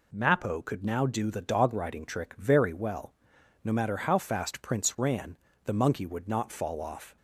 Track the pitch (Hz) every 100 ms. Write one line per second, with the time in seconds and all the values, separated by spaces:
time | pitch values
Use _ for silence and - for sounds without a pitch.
0 | _ 101 127 175 101 82 - 92 98 120
1 | 135 113 107 101 90 107 127 110 85 80
2 | 78 87 82 - 98 143 104 82 110 85
3 | - _ _ _ _ _ 110 113 110 98
4 | - 185 - 113 - - - 113 - -
5 | 135 113 85 87 _ _ - 104 135 -
6 | 90 87 87 110 117 - 80 80 78 78
7 | - _